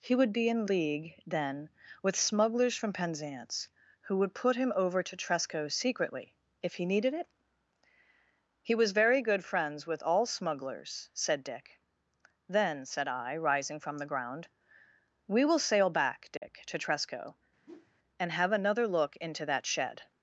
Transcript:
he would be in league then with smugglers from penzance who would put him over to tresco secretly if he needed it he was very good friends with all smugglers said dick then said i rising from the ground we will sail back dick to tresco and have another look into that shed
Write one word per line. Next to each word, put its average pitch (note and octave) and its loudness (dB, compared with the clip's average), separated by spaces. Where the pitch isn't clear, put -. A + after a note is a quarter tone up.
he B3 4
would B3 4
be A#3 2
in A#3 2
league D#3+ 0
then D3 -4
with F#3+ 0
smugglers A3+ 2
from G#3 -2
penzance D3 -6
who F#3+ -2
would F#3+ 2
put B3 2
him B3+ 0
over F#3 2
to F3+ -8
tresco E3 -2
secretly D#3 -4
if F3 -4
he F3+ -4
needed G#3 2
it E4 -6
he A3+ 2
was A3 4
very A#3 4
good G3+ 2
friends D3+ -2
with D#3 -4
all F#3+ 2
smugglers C3+ -6
said D3+ -2
dick - -12
then F3 0
said C#3+ -4
i B2+ -4
rising D3 0
from D3 -8
the C#3+ -6
ground C3+ -6
we A3 4
will D#4 4
sail G3+ 4
back D3 0
dick - -14
to - -8
tresco C#3+ -4
and F3 -2
have F3+ 0
another G#3 2
look E3 2
into D#3+ -6
that C#3 0
shed B2+ -4